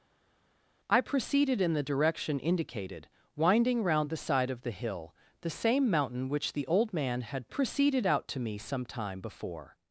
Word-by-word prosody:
I -, -, +7 dB
proceeded 280 Hz, -3 st, +1 dB
in 170 Hz, -3 st, +3 dB
the 145 Hz, -, +1 dB
direction 150 Hz, +1 st, +1 dB
indicated, 135 Hz, -, -3 dB, 0.3 s
winding 230 Hz, +9 st, +4 dB
round 155 Hz, -5 st, +2 dB
the 160 Hz, -, -3 dB
side 135 Hz, -4 st, +1 dB
of 125 Hz, -1 st, -7 dB
the 120 Hz, -, -4 dB
hill, 90 Hz, -5 st, -6 dB, 0.3 s
the 165 Hz, -, -3 dB
same 240 Hz, -, +2 dB
mountain 130 Hz, -, 0 dB
which 145 Hz, +1 st, -1 dB
the 145 Hz, -2 st, -3 dB
old 210 Hz, +5 st, +2 dB
man 125 Hz, -6 st, -1 dB
had 125 Hz, +2 st, -7 dB
proceeded 275 Hz, -3 st, +1 dB
out 150 Hz, -5 st, +2 dB
to 135 Hz, -, -4 dB
me 110 Hz, -4 st, -4 dB
some 125 Hz, +4 st, -5 dB
time 105 Hz, -7 st, -6 dB
before. -, -, -9 dB
150 Hz, 170 wpm, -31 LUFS, 125-190 Hz, 0.3 s, I